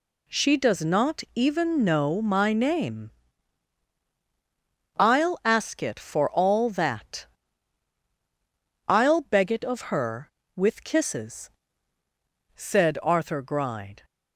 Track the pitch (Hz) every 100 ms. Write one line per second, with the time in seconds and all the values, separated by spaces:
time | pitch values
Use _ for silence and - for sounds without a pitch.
0 | _ _ _ - 277 285 262 185 160 190
1 | 269 320 - 233 262 294 339 320 202 156
2 | 143 180 220 190 208 220 262 339 156 110
3 | 107 _ _ _ _ _ _ _ _ _
4 | _ _ _ _ _ _ _ _ _ -
5 | 208 262 339 359 226 226 - - 127 -
6 | - 156 143 170 185 214 240 190 156 113
7 | - - - _ _ _ _ _ _ _
8 | _ _ _ _ _ _ _ _ - 202
9 | 269 330 - 202 190 226 - 247 - 170
10 | 117 117 147 _ _ - 196 - - 320
11 | 302 127 110 - - _ _ _ _ _
12 | _ _ _ _ _ - - 208 165 147
13 | 156 170 156 147 127 147 135 110 98 101
14 | _ _ _